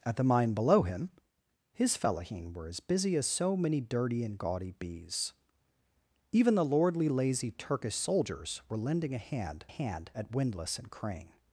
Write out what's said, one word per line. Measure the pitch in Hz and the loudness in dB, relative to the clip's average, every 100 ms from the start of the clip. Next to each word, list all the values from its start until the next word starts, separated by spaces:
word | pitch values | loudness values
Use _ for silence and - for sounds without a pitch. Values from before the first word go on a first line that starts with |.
At | 120 113 | -2 2
the | |
mine | 131 120 117 | 4 6 4
below | 107 120 202 | 2 6 6
him | 90 92 180 - _ _ _ _ _ | 6 -2 -8 -10 _ _ _ _ _
his | - 240 - | 0 0 2
fellaheen | 123 87 90 98 85 | 0 0 -4 -8 -8
were | 85 82 | -8 -8
as | 90 | -10
busy | - 185 196 | 0 0 2
as | 165 | 2
so | 127 - 180 190 | 0 0 0 2
many | 165 151 | 2 0
dirty | 117 120 123 120 | 0 0 2 0
and | 113 104 | -2 -2
gaudy | 87 92 92 | -2 -2 -6
bees. | 92 90 85 85 - - _ _ _ _ _ _ _ _ _ _ | -8 -8 -8 -8 -6 -6 _ _ _ _ _ _ _ _ _ _
Even | 220 240 | 4 6
the | 208 | 4
lordly | 151 147 175 165 156 | 4 4 4 2 2
lazy | 131 131 127 120 | 2 2 0 -4
Turkish | - - 139 117 | -8 -4 -2 -2
soldiers | - - 190 - 80 80 - - | -4 0 0 0 -4 -8 -12 -6
were | 110 | -4
lending | 117 170 156 | -2 -2 -2
a | 127 | -6
hand | - 135 87 78 - | -6 -6 -4 -8 -12
hand | - 127 82 82 | -6 -6 -6 -8
at | 117 104 | -10 -4
windlass | 127 131 92 82 - | -2 -2 -2 -6 -8
and | 135 | -10
crane. | - 107 87 85 _ _ | -8 -8 -8 -12 _ _